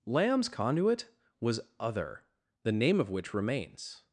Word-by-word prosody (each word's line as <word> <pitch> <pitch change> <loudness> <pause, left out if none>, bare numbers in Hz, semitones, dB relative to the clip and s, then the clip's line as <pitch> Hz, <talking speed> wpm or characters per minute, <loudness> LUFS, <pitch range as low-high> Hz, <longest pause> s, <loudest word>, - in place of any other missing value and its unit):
Lamb's 230 - +3
Conduit 195 - +1 0.3
was 115 -1 0 0.2
other, 115 -2 -4 0.4
the 110 - +2
name 165 - +5
of 100 - -5
which 95 +1 -5
remains. 115 +6 -4
125 Hz, 130 wpm, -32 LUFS, -, 0.4 s, name